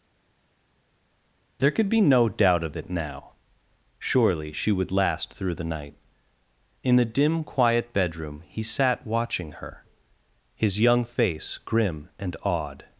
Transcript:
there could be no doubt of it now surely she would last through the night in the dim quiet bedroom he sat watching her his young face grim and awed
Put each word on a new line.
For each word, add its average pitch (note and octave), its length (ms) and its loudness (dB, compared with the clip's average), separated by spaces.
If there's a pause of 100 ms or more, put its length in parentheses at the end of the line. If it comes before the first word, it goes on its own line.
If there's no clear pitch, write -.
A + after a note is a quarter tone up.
(1600)
there C#3 100 4
could G3 200 0
be A3+ 100 2
no C3 260 6
doubt F2+ 360 2
of D#2+ 120 -6
it E2 140 -8
now D#2 440 -6 (680)
surely F2 520 0
she - 200 -2
would F#2 200 0
last F#2 400 -2
through F#2 220 -4
the E2 100 -6
night D2+ 320 -6 (880)
in B2+ 120 4
the B2 100 6
dim D3+ 380 0
quiet A#2 500 0
bedroom D#2+ 540 -2
he - 160 -6
sat B2+ 420 -2
watching A2+ 460 -4
her - 340 -14 (680)
his G#2 260 0
young A#2+ 240 4
face F#2 540 -2
grim F2 500 -2 (100)
and F#2 240 -4
awed D#2 420 -4 (140)